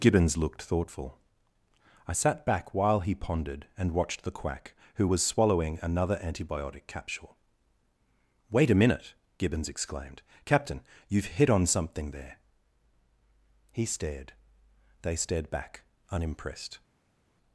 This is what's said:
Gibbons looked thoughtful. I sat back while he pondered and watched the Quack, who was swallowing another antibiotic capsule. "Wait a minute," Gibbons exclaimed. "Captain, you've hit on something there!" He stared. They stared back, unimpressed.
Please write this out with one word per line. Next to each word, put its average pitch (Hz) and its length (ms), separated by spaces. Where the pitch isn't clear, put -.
Gibbons 90 340
looked 78 280
thoughtful. 82 560
I - 60
sat - 340
back 98 280
while 104 280
he 92 120
pondered 71 520
and 90 160
watched 85 320
the - 80
Quack, - 420
who 104 100
was 90 220
swallowing 85 560
another 87 360
antibiotic 76 680
capsule. - 500
"Wait 127 180
a 98 60
minute," 104 400
Gibbons 82 280
exclaimed. 69 540
"Captain, 143 360
you've - 300
hit 143 120
on 95 160
something 80 460
there!" 69 260
He 113 140
stared. 71 480
They 85 140
stared 82 340
back, - 320
unimpressed. 80 680